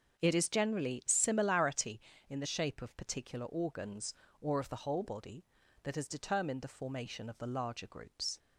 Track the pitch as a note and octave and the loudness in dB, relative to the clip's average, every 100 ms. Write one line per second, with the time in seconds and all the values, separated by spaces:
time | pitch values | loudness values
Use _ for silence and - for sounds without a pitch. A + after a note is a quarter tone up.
0 | _ _ E3+ E3+ - A3 G#3+ G#3+ C3+ B2 | _ _ 4 6 4 2 2 2 0 -2
1 | - - - A3 G3+ F3+ D3+ - A#2 G#2+ | 2 4 6 6 6 6 6 2 -2 -6
2 | - - _ C#3 C#3+ - D#3 - A#2+ - | -14 -20 _ -4 -2 0 0 -2 -10 -8
3 | - - - B2 A#2+ E3 E3+ - G2+ G2+ | -6 -6 -4 -6 -4 -2 -2 -2 -6 -6
4 | - - - _ D3+ C#3+ C3 - C#3 D3+ | -8 -10 -20 _ 0 0 0 -6 -2 -2
5 | - G#2+ - - _ _ _ _ C#3 D3+ | -2 -6 -8 -14 _ _ _ _ -4 -4
6 | C#3 D3 - G3 F3+ C3 C3+ - C3 C#3 | -4 -8 0 2 2 -2 -6 -6 -4 -4
7 | - - A2+ - A#2+ B2+ A#2+ A#2 - - | -4 -6 -8 -4 -2 0 -2 -4 -10 -12
8 | A1+ - - - _ | -14 -6 -4 -4 _